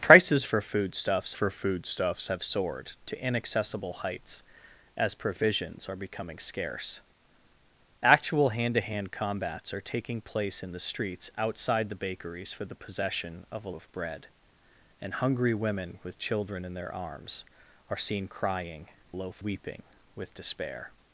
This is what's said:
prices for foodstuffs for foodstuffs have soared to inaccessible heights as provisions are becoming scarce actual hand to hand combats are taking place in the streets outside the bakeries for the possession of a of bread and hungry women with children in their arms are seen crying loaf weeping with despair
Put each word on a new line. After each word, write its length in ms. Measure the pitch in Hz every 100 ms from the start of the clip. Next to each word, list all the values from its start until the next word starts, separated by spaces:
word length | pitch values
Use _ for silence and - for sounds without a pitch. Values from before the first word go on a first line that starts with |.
prices 420 | - 175 - 139
for 180 | - 110
foodstuffs 720 | - 104 98 - - 95 -
for 200 | - 101
foodstuffs 800 | - 98 90 - - 90 87 -
have 160 | 92
soared 480 | - 104 90 67 - - -
to 200 | - 131
inaccessible 720 | 120 - 110 - 104 92 -
heights 400 | 95 87 - - - - - - - -
as 200 | 107 -
provisions 720 | 110 92 110 101 85 85 -
are 80 | 95
becoming 420 | 95 - 90 78
scarce 640 | - - 82 - - - - _ _ _ - _ _ _ _ _
actual 500 | 123 147 - 151 139
hand 240 | 113 120
to 60 | 113
hand 300 | 101 104 98
combats 600 | - 104 101 90 82 -
are 80 | 98
taking 400 | - 120 - 117
place 420 | - 110 101 -
in 80 | 92
the 80 | 87
streets 520 | - - 104 90 - -
outside 520 | 113 - - 113 104
the 80 | 95
bakeries 560 | 95 92 87 85 95
for 120 | -
the 120 | 98 -
possession 680 | - 98 98 - 87 85 -
of 140 | 110
a 60 | 107
of 140 | 80 -
bread 320 | 92 82 76 - _ - _ - - - -
and 140 | 95
hungry 400 | - 131 127 123
women 440 | 107 110 101 90 90
with 140 | 92 -
children 480 | - 107 101 95 90
in 80 |
their 200 | 90 87
arms 500 | 92 85 69 - - - - - - -
are 60 | -
seen 300 | - 101 95
crying 600 | - 101 92 85 80 - - -
loaf 320 | 92 92 -
weeping 400 | 104 95 - - - - - -
with 160 | 92
despair 600 | - - - 78 62 - - _